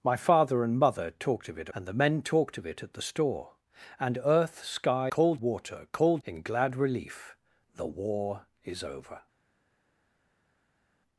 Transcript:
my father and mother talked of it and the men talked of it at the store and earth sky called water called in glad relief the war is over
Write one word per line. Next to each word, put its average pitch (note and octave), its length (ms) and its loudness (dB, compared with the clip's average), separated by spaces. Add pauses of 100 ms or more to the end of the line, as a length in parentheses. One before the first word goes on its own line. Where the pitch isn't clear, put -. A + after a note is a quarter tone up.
my B2 120 4
father C3+ 480 6
and A#2 160 2
mother G2 320 4
talked - 360 -2
of D#2+ 120 -10
it D#2+ 140 -10
and F#2 100 -8
the F#2 80 -8
men C#3+ 300 2
talked - 340 0
of - 100 -10
it - 160 -8
at - 120 -14
the - 80 -10
store B2 540 -4 (440)
and B2 240 -2
earth D#3+ 400 2
sky C3 460 0
called D#3+ 300 2
water A#2 560 -6
called E3 320 2
in E2 180 -10
glad B2+ 340 -2
relief - 640 -4 (380)
the E2+ 100 -6
war G2+ 640 -6 (160)
is F2+ 200 -8
over C#2 380 -12 (2000)